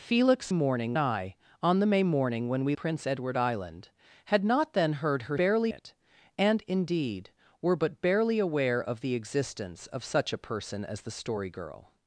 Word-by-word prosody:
Felix 250 -1 +4
morning 130 -9 +1
I, 105 -10 -1 0.3
on 175 +3 +4
the 205 - +4
May 200 -2 +5
morning 130 -9 +1
when 130 +1 -1
we 145 +1 +1
Prince 160 +2 -3
Edward 130 -1 -2
Island, 100 -9 -2 0.4
had 210 -1 +3
not 280 +8 +2
then 155 -2 +3
heard 145 -3 -1
her 145 +6 -3
barely 220 +6 +3
it, 225 - -7 0.4
and, 210 +2 +4
indeed, 165 - -2 0.3
were 180 +2 +3
but 160 -1 -2
barely 215 +5 +3
aware 140 -10 +1
of 120 -2 -5
the 125 +1 -2
existence 110 -6 -5
of - - -9
such - - 0
a - - -2
person 100 0 -7
as 105 0 -9
the 115 - -10
Story 105 -4 -5
Girl. - - -13
145 Hz, 180 wpm, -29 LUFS, 120-185 Hz, 0.4 s, May